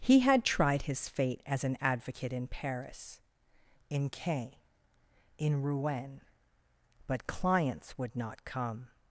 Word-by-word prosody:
He 260 +2 +10
had 265 -1 +7
tried 140 -8 +4
his 140 -3 -3
fate 130 -3 -1
as 135 -1 -1
an 130 -1 0
advocate 130 -1 -1
in 125 0 -3
Paris, 130 -2 -7 0.7
in 140 -1 0
Caen, 140 -4 -4 0.8
in 150 -2 +1
Rouen 140 -1 -2 0.9
but 130 - -2
clients 185 -8 +1
would 125 -3 -5
not 115 -3 -6
come. 120 -2 -5
135 Hz, 125 wpm, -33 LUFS, 125-145 Hz, 0.9 s, He